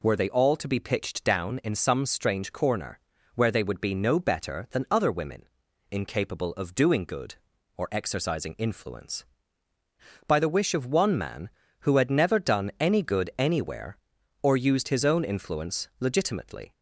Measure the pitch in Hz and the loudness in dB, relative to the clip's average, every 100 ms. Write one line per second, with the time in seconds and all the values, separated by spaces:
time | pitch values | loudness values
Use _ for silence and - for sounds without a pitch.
0 | 110 104 98 127 135 156 143 123 - 131 | 2 2 2 4 2 2 -2 -4 0 -2
1 | - - - 95 87 127 110 107 - 127 | -2 -4 0 0 -2 -4 -4 -2 0 0
2 | 135 - 120 98 98 - 143 110 67 - | 0 -2 -2 -2 -6 -2 0 0 -4 -14
3 | _ _ _ - 117 113 98 98 101 95 | _ _ _ 0 2 2 0 -2 -2 0
4 | 107 165 180 82 - 76 - 127 - 220 | 2 2 0 -2 -4 -8 -6 -6 0 0
5 | 180 87 73 62 _ _ _ _ _ 101 | 0 -2 -6 -10 _ _ _ _ _ -6
6 | 98 107 101 87 90 - 90 90 160 135 | -4 -4 -4 -4 -4 -4 -6 2 4 4
7 | 85 73 58 - _ _ _ - 90 107 | -2 -8 -10 -16 _ _ _ -8 -4 -4
8 | - 95 92 80 78 - 113 101 - 58 | -4 -4 -4 -4 -6 -4 -4 -4 -12 -14
9 | - - - _ _ _ _ _ _ _ | -12 -14 -14 _ _ _ _ _ _ _
10 | - - - 151 156 175 208 160 123 151 | -20 -20 2 2 4 0 0 -2 0 2
11 | 202 147 71 60 95 _ _ _ - 135 | 4 2 -2 -8 -14 _ _ _ 2 4
12 | 127 139 175 220 - 104 98 - 165 208 | 4 4 4 2 2 0 0 0 2 2
13 | 165 95 92 - 143 170 95 57 53 - | 2 0 0 0 0 0 -2 -8 -10 -14
14 | _ _ _ _ 143 135 131 135 - 131 | _ _ _ _ 2 4 4 2 0 2
15 | 143 165 151 101 - 78 85 - - _ | 2 2 0 -4 -2 -4 -4 -6 -8 _
16 | 127 190 185 95 - 53 - _ | 0 0 0 -6 -8 -14 -14 _